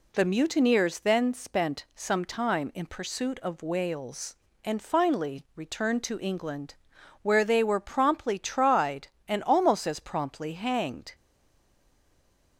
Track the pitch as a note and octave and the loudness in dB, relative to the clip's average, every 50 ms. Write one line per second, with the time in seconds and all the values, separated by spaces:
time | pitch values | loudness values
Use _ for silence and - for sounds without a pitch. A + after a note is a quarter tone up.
0 | _ _ - G#3 F#3+ F3+ F#3+ A3+ C#4+ E4 - D#4+ B3+ A#3+ A#3+ G#3+ F3+ E3+ - - | _ _ 0 0 0 2 2 2 0 2 2 4 4 6 6 4 4 2 -2 -2
1 | _ G#3 A3 A#3 B3 B3 B3 - - - - G3 E3+ D#3 C#3+ - - _ _ - | _ 2 2 4 2 0 -2 -6 -12 -4 -2 0 0 0 -2 -6 -10 _ _ -14
2 | - - G3+ F#3 F3+ - - - A#3+ A#3+ G3 D#3+ C#3+ - _ F#3 E3+ - - - | -4 -2 -2 -2 -2 -6 -6 -4 -2 -2 0 -2 -2 -6 _ -10 -10 -10 -10 -12
3 | F3+ - - - B3 B3+ C4 - - F3+ E3+ - - D#3 F3 F#3 F3+ F3 E3 C#3+ | -10 -10 -6 -4 -4 -4 -4 -4 -6 -8 -8 -6 -6 -4 -2 -2 -2 -2 -4 -6
4 | C3+ A#2+ D3 - - - - _ _ _ _ _ - G#3+ A3 G#3+ - - - E4 | -8 -12 -12 -12 -12 -12 -14 _ _ _ _ _ -6 -4 -4 -4 -4 0 2 4
5 | F4 F4 D4 F#3+ D#3 C#3+ C#3 C3+ _ _ _ D#3+ D#3+ _ - - A3 A3 A#3 A#3+ | 4 4 2 0 -2 -4 -6 -10 _ _ _ -14 -12 _ -6 -4 -2 0 0 -2
6 | - - A#3 - - F#3+ F#3+ E3+ E3+ D#3 C#3+ C#3+ C#3+ C#3+ - _ _ _ _ - | -2 -4 -6 -4 -2 -4 -4 -4 -4 -6 -6 -6 -10 -12 -16 _ _ _ _ -20
7 | - - - _ _ G3+ G#3 G#3+ G#3+ G#3 A#3 A3+ A3+ G#3+ G#3 G3 - - - C4+ | -20 -20 -20 _ _ 4 4 4 4 4 4 4 4 2 2 0 -2 -2 0 2
8 | C4 C#4+ D#4+ - - B3 G3+ F#3+ - - - - C4 C4+ C4 G3+ D3+ C#3+ C#3 C#3 | 4 4 2 0 -2 -4 -4 -4 -6 -6 0 2 4 4 4 4 2 0 -2 -8
9 | - - _ _ _ - G#3 G#3 - - C4+ F4+ F#4 E4 G#3+ - - E3+ D3+ - | -12 -18 _ _ _ -4 -4 -4 2 4 4 6 6 4 4 4 0 -4 -4 -4
10 | _ - - E3 D3 C#3+ - - D#3 D#3 D#3+ F3 G#3 B3+ B3+ A#3+ F#3 C#3 A#2+ D2+ | _ -6 -4 -4 -4 -4 -6 -8 -8 -8 -8 -6 -4 -2 0 0 -2 -2 -6 -10
11 | - - - _ _ _ _ _ _ _ _ _ _ _ _ _ _ _ _ _ | -14 -18 -20 _ _ _ _ _ _ _ _ _ _ _ _ _ _ _ _ _
12 | _ _ _ _ _ _ _ _ _ _ _ | _ _ _ _ _ _ _ _ _ _ _